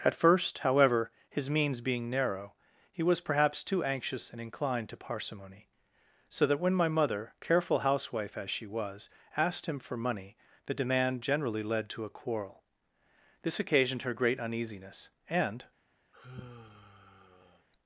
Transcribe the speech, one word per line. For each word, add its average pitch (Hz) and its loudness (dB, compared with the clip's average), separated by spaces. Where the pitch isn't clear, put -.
At 139 4
first, - 4
however, 131 4
his 131 -4
means 147 0
being 120 -2
narrow, 107 -2
he 170 -4
was 175 4
perhaps 151 2
too 190 0
anxious 135 -4
and 117 -10
inclined 117 -4
to - -12
parsimony; 98 -8
so - 2
that 143 2
when 180 2
my 180 4
mother, 135 0
careful 170 2
housewife 120 0
as 98 -6
she - -4
was, 101 -6
asked 170 0
him 147 -4
for 131 -8
money, 107 -4
the 135 -6
demand 127 2
generally 131 0
led 107 0
to 113 -6
a 104 -10
quarrel. 107 -6
This 165 0
occasioned 131 2
her 123 -4
great 120 2
uneasiness, 113 -6
and 131 -2